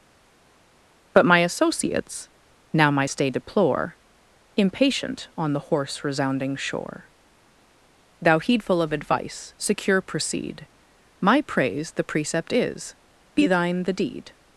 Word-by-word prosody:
But - - +8
my 175 0 +8
associates 305 - -1 0.5
now 150 -2 +6
my 135 -1 +2
stay 140 0 -1
deplore, - - 0 0.6
Impatient 260 +6 +1
on 155 -3 -2
the 145 - -6
hoarse 140 -4 -2
resounding 135 -1 -2
shore. - - -7 1.1
Thou, 160 -2 +5
heedful 195 -3 +1
of 160 -2 -3
advice, 150 -1 -4
secure 195 -2 +1
proceed; - - -5 0.5
My 285 - +6
praise 160 - -2
the 170 - -3
precept 165 +1 -3
is, 245 - -2 0.4
be 300 0 +5
thine 180 0 +1
the 195 0 -2
deed. - - -6
170 Hz, 115 wpm, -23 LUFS, 145-195 Hz, 1.1 s, But